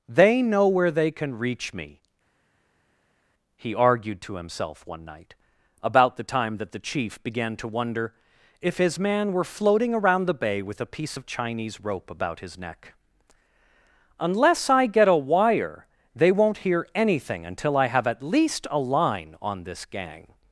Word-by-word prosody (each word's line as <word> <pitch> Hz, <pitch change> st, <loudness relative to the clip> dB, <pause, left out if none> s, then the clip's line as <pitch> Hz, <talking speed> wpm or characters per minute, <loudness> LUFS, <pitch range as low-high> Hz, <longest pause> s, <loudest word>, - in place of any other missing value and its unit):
"They 200 Hz, -, +6 dB
know 200 Hz, -5 st, +4 dB
where 180 Hz, -2 st, +3 dB
they 160 Hz, 0 st, +1 dB
can 150 Hz, -5 st, -7 dB
reach 120 Hz, -2 st, -5 dB
me," 75 Hz, -4 st, -12 dB, 1.5 s
he 115 Hz, -3 st, -8 dB
argued 115 Hz, -5 st, +2 dB
to 105 Hz, -, -10 dB
himself 85 Hz, -2 st, -9 dB
one 80 Hz, -2 st, -13 dB
night, 80 Hz, +1 st, -19 dB, 0.5 s
about 125 Hz, -2 st, +4 dB
the 120 Hz, -, -10 dB
time 115 Hz, -5 st, -2 dB
that 110 Hz, -, -10 dB
the 110 Hz, -, -10 dB
chief 115 Hz, -, -6 dB
began 115 Hz, -2 st, -4 dB
to 120 Hz, -, -8 dB
wonder 115 Hz, -1 st, -4 dB, 0.5 s
if 175 Hz, 0 st, -3 dB
his 180 Hz, -2 st, +1 dB
man 205 Hz, 0 st, 0 dB
were 180 Hz, -1 st, -1 dB
floating 215 Hz, +3 st, +2 dB
around 185 Hz, -4 st, +3 dB
the 180 Hz, -, +1 dB
bay 100 Hz, -6 st, -3 dB
with 105 Hz, +4 st, -10 dB
a 120 Hz, -, -7 dB
piece 155 Hz, -3 st, -8 dB
of 135 Hz, -3 st, -12 dB
Chinese 115 Hz, -5 st, -6 dB
rope 100 Hz, -4 st, -7 dB
about -, -, -6 dB
his -, -, -14 dB
neck. -, -, -15 dB, 1.2 s
"Unless 270 Hz, -, +3 dB
I 260 Hz, -1 st, +6 dB
get 215 Hz, -1 st, +5 dB
a 185 Hz, -, +7 dB
wire 195 Hz, -, +1 dB, 0.3 s
they 170 Hz, +3 st, +6 dB
won't 215 Hz, +1 st, +3 dB
hear 180 Hz, -4 st, -1 dB
anything 145 Hz, -, 0 dB
until 125 Hz, -, -3 dB
I 135 Hz, -1 st, +4 dB
have 125 Hz, 0 st, 0 dB
at 120 Hz, +3 st, -2 dB
least 300 Hz, -, +1 dB
a 150 Hz, -, 0 dB
line 105 Hz, -, -1 dB
on 100 Hz, -4 st, -7 dB
this -, -, -11 dB
gang." -, -, -12 dB
135 Hz, 170 wpm, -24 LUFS, -, 1.5 s, a